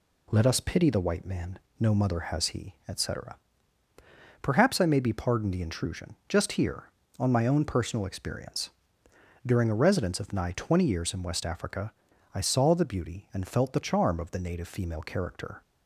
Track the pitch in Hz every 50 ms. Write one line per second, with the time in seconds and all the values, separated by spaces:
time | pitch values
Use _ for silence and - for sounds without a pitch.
0 | _ _ _ _ _ - - 107 - 127 127 - - - - 180 175 151 113 101
1 | 87 87 85 90 - 90 95 90 87 90 92 - _ _ _ _ 113 110 107 101
2 | 104 98 87 85 - - 85 80 - - - - - 95 - _ _ - - -
3 | - - - - - - - _ _ _ _ _ _ _ _ _ _ _ _ -
4 | _ - - - - - - _ - - 131 156 208 180 - - 190 160 151 139
5 | 123 117 107 - - 123 120 117 104 101 92 90 87 82 - - - 85 - -
6 | - - - _ _ _ - 208 202 - - - 143 82 - - - _ _ _
7 | _ _ _ - 127 127 123 117 117 123 143 147 151 - - 131 110 - - 113
8 | 98 92 - - - 85 - - - - _ - - - _ _ _ _ _ _
9 | _ _ _ _ _ _ _ _ _ 120 127 120 117 113 107 107 139 185 208 165
10 | 107 87 90 - 101 - 98 92 90 87 92 - - - 160 180 185 143 95 85
11 | 87 - - 95 87 87 85 - - 90 82 - - - - 98 101 107 _ _
12 | _ _ _ _ _ _ - 101 92 - - 135 131 156 175 170 175 123 98 92
13 | 80 87 87 101 - _ - 101 92 - - 127 131 131 - - - - - 202
14 | 190 110 85 82 85 - - 92 90 85 87 85 85 - - - 92 85 80 78
15 | - - - 98 90 - - - - - - - _ _ _ _ _